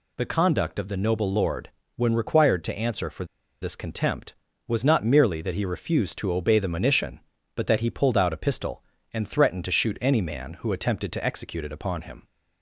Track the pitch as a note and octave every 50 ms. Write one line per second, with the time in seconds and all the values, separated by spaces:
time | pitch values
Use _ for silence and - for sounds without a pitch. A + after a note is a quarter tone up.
0 | _ _ _ - B2 - - E3 F3 F#3 C#3+ G2+ E2+ E2 - - F#2 G2 G2+ F#2
1 | G2 A2 A2+ A2 G#2+ F#2+ G2 G#2 F#2+ E2 D2 B1+ - - _ _ _ _ _ -
2 | A#2+ A#2 A2+ A2+ A2 - - D#3 D#3 C3+ F#2+ F2 - - D#2 F#2 A2 A#2+ A2+ -
3 | F2 D#2+ - - F#2 - _ _ _ _ _ _ F#2 F2 - - - E2 - -
4 | D#3 C#3 E2 A#1 - - - _ _ _ _ _ _ - A#2 A2 A#2 D3 D#3+ -
5 | - A2+ C3+ D3+ C3+ G2+ E2 D#2+ E2 F#2+ F2 G2+ G2+ F#2 F2+ - - - E3+ C#3+
6 | G2+ F2+ - - - F#2+ F2 F#2 F2 A2+ A2 A2 G2 F2+ E2+ E2 G2+ C#3 C#3+ -
7 | - C2 B1+ - _ _ _ _ _ _ _ - - - A2+ G#2 A#2 A#2 - -
8 | C#3+ C3+ G#2+ G#2 F#2 F2 D#2+ - - - C3+ - - D2+ A#1+ - _ _ _ _
9 | _ _ - A2+ G#2+ - - D3 D3 - - F#2 F2 - F2 - - A2+ - -
10 | A#2 C3+ C#3 A2+ F#2 D#2 D2 C2 B1+ C#2 E2+ - - A2+ G2 F2 - B2+ A2+ F#2+
11 | - F2 - A2+ - B2+ - - - - - E2 D2 D2 D2+ D#2 - G2 F2+ D#2+
12 | D2+ - - E2 - _ _ _ _ _ _ _